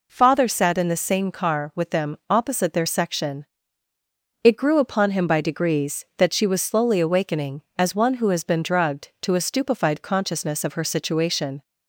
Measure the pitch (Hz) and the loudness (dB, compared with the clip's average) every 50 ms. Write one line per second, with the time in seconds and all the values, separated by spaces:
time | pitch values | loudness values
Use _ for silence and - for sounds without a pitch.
0 | _ _ - - 247 254 269 269 262 214 - - 196 175 170 180 175 170 170 165 | _ _ 2 4 6 6 6 4 2 0 2 2 2 2 2 2 0 0 -2 -2
1 | - - 190 190 196 190 - - 196 170 156 147 147 147 _ - 170 _ - 165 | -2 -2 0 0 0 -4 -4 -2 -2 -2 0 -2 -4 -6 _ -6 -4 _ -2 -2
2 | 151 147 151 - _ _ 190 226 233 - 262 - 190 170 - 175 165 170 - - | -2 -2 -6 -10 _ _ 0 0 0 -2 -2 -2 -2 0 0 -2 -2 0 -2 -2
3 | 170 - - - 160 147 139 143 147 _ _ _ _ _ _ _ _ _ _ _ | -2 -2 -4 -6 -4 -4 -6 -8 -12 _ _ _ _ _ _ _ _ _ _ _
4 | _ _ _ _ _ _ _ _ - 233 226 - 262 285 320 311 262 - - 214 | _ _ _ _ _ _ _ _ 4 4 4 4 0 2 2 2 2 0 0 0
5 | 202 202 190 196 180 165 165 156 147 170 143 - 175 170 156 147 143 147 - - | 0 2 2 0 2 2 2 0 0 -2 -2 -2 0 0 0 0 -2 -4 -6 -10
6 | - _ _ - 185 175 - - 220 190 190 180 - - - 220 233 240 220 180 | -12 _ _ 2 2 2 2 0 0 0 0 -2 -2 0 0 0 2 2 2 2
7 | 165 160 180 185 196 - 165 151 143 139 135 147 _ _ _ - 180 180 - 202 | 2 2 2 0 0 -2 -4 -4 -4 -6 -8 -12 _ _ _ -2 -2 0 2 0
8 | 226 254 262 240 233 202 180 165 - - 170 165 160 - 180 180 170 151 143 143 | 0 0 0 0 0 0 0 0 0 -2 -2 -2 0 0 0 0 0 0 -2 -6
9 | - _ _ _ - - 180 180 - - - 262 - - 240 - - 156 151 - | -12 _ _ _ -2 -2 0 0 -2 -2 -2 -4 -2 -2 -2 0 0 -2 -2 -2
10 | - - 196 190 196 - 170 - - 160 151 - - 151 - 165 156 - - 160 | -4 -4 -4 -2 -2 -4 -6 -4 -4 -4 -4 -4 -4 -4 -4 -4 -6 -4 -4 -4
11 | - - 165 160 165 170 - - 160 139 135 143 _ _ _ _ _ | -4 -2 -2 0 0 -2 -2 -4 -4 -6 -8 -10 _ _ _ _ _